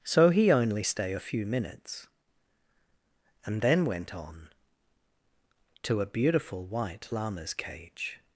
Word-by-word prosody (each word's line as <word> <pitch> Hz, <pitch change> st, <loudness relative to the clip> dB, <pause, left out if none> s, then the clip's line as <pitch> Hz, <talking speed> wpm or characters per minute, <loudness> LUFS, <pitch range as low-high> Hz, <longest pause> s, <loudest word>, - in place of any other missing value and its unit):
So 165 Hz, +2 st, +7 dB
he 200 Hz, +2 st, +6 dB
only 110 Hz, -7 st, +3 dB
stay 95 Hz, -1 st, -1 dB
a 95 Hz, -, -4 dB
few 110 Hz, +1 st, -5 dB
minutes 115 Hz, +1 st, -6 dB, 1.4 s
and 105 Hz, +1 st, -4 dB
then 160 Hz, +8 st, +5 dB
went 90 Hz, -, -5 dB
on 80 Hz, -1 st, -14 dB, 1.3 s
to 110 Hz, -3 st, 0 dB
a 100 Hz, -, -2 dB
beautiful 115 Hz, -, 0 dB
white 105 Hz, -3 st, -6 dB
llama's 110 Hz, -7 st, -5 dB
cage. -, -, -8 dB
105 Hz, 120 wpm, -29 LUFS, 95-125 Hz, 1.4 s, So